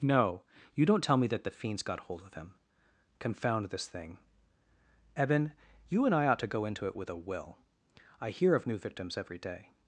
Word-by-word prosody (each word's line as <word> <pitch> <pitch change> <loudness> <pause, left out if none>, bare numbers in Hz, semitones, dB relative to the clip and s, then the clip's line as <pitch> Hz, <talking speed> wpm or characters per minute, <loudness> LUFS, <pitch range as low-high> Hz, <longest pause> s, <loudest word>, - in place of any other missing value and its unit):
"No, 125 -10 +4 0.3
you 145 +1 +5
don't 210 0 +6
tell 140 -3 +5
me 125 -1 +5
that 115 -1 -2
the - - -4
fiends 105 -4 -5
got 90 -2 -6
hold 90 0 -9
of 95 - -21
him! 80 +4 -14 0.6
Confound 110 -5 -1
this 95 - -5
thing! 85 0 -12 1.0
Eben, 150 +2 +3 0.4
you 215 +10 +4
and 260 - +6
I 150 -1 +4
ought - - +5
to - - -2
go 110 -1 -2
into 105 -2 -4
it - - -4
with 95 - -8
a 85 - -6
will. 85 - -8 0.6
I - - -4
hear 180 -2 +5
of - - +1
new 115 -3 -2
victims 90 -3 -8
every 90 0 -7
day. 90 +1 -10
105 Hz, 205 wpm, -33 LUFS, 90-140 Hz, 1.0 s, don't